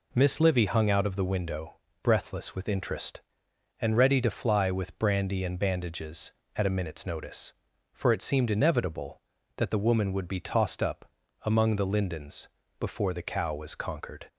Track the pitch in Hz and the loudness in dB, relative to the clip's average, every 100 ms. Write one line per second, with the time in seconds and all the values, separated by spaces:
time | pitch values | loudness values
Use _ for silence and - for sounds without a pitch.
0 | _ 120 139 - 160 127 101 113 107 101 | _ 2 2 6 4 4 4 4 4 2
1 | 98 95 92 95 85 78 80 _ _ _ | 2 -2 -2 -2 -2 -6 -8 _ _ _
2 | - 110 - 92 - 95 101 98 - 78 | 2 2 0 -8 -6 -6 -2 -4 -4 -4
3 | - - _ _ _ _ _ _ 113 110 | -4 -6 _ _ _ _ _ _ 0 4
4 | 131 135 117 - 117 107 95 92 90 - | 4 4 0 0 0 2 2 0 -4 0
5 | 107 98 98 95 90 90 98 92 87 - | 0 2 0 -2 -2 0 0 0 -4 -8
6 | 78 76 - _ _ - 98 95 85 - | -8 -4 -6 _ _ -2 0 0 -2 -4
7 | 92 82 76 - - _ _ _ _ _ | -4 -6 -6 -6 -6 _ _ _ _ _
8 | 127 107 - 135 120 104 147 135 92 78 | 2 2 2 2 2 2 4 2 -2 -6
9 | 69 - _ _ _ - 110 107 107 117 | -10 -12 _ _ _ -4 0 2 2 2
10 | 98 95 87 92 - 117 110 - 90 - | 2 -2 -2 -6 0 0 0 0 -2 -4
11 | - _ _ _ 107 110 110 104 95 104 | -16 _ _ _ 0 2 2 2 0 0
12 | 98 82 73 - - _ _ _ 120 - | 0 -4 -8 -10 -10 _ _ _ -6 -2
13 | 98 87 - 95 82 76 76 - - 76 | -2 -2 -4 -4 -4 -4 -6 -6 -6 -8
14 | - 73 - | -10 -14 -18